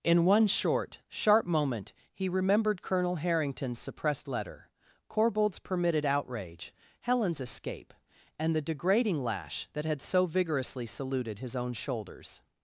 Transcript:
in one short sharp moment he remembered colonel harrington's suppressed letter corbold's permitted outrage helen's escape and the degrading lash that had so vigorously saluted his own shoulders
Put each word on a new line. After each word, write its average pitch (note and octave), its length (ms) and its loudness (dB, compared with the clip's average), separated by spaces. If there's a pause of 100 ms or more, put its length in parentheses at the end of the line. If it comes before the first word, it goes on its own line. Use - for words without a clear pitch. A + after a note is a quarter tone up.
in E3+ 220 4
one G#3 220 6
short C#3 520 -2 (100)
sharp G#3+ 360 4
moment D3 480 0 (180)
he F#3+ 160 -4
remembered G3 540 2
colonel F3+ 360 0
harrington's D3 600 -2
suppressed - 500 -4
letter G2+ 440 -6 (380)
corbold's G#3+ 500 0
permitted F3 460 0
outrage A2 680 -4 (280)
helen's A3+ 380 0
escape A2+ 520 -8 (460)
and D#3+ 180 2
the D#3 60 2
degrading E3 600 2
lash G2 520 -4
that D3+ 100 -4
had D#3 160 0
so F#3 260 2
vigorously D3+ 600 -2
saluted B2 540 -4
his A#2+ 140 -6
own B2 200 -2
shoulders G2 680 -6 (220)